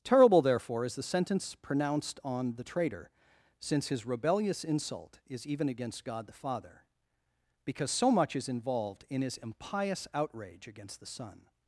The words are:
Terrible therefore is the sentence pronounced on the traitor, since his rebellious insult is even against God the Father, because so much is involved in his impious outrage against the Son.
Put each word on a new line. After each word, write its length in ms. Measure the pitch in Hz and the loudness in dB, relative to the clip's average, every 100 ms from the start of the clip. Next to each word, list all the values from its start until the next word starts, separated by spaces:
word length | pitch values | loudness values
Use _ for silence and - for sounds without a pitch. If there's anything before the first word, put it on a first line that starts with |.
Terrible 380 | - 262 247 180 | 6 10 10 10
therefore 420 | 135 120 - 117 | 6 2 0 -4
is 120 | 123 | -4
the 80 | - | -4
sentence 520 | - 180 175 196 - | -2 0 2 0 -4
pronounced 640 | - - 143 147 147 - - | -14 -2 0 2 -2 -4 -8
on 320 | 139 127 127 | -6 -4 -4
the 80 | 117 | -6
traitor, 480 | 120 - 165 92 - _ _ _ _ _ | -6 -2 -2 -4 -16 _ _ _ _ _
since 280 | - 143 - | -2 -2 0
his 180 | 131 | -4
rebellious 580 | 110 120 147 196 208 170 | -2 -2 2 2 0 -4
insult 560 | 165 151 - 101 82 - _ | -2 -2 -2 -8 -12 -20 _
is 180 | 127 | -10
even 240 | 147 147 147 | -6 -2 -2
against 360 | 120 120 - | -2 -8 -8
God 200 | - 113 | -8 -8
the 80 | 107 | -10
Father, 520 | - 139 120 - - _ _ _ _ _ _ _ _ | -10 -6 -6 -8 -20 _ _ _ _ _ _ _ _
because 260 | - - 139 | -10 -6 -4
so 200 | - 247 | 2 4
much 260 | 214 147 | 6 4
is 120 | 139 127 | 0 -4
involved 580 | 123 117 123 104 98 - | -4 -2 -2 -2 -8 -6
in 120 | 135 | -4
his 160 | 131 - | -4 -6
impious 680 | 117 - - 202 202 185 - | -12 -12 -6 -4 -2 -4 -4
outrage 540 | 147 151 113 98 90 - | -2 -2 -4 -14 -14 -18
against 340 | 107 104 - | -16 -16 -16
the 40 | |
Son. 440 | 101 - 110 90 _ _ | -14 -12 -12 -14 _ _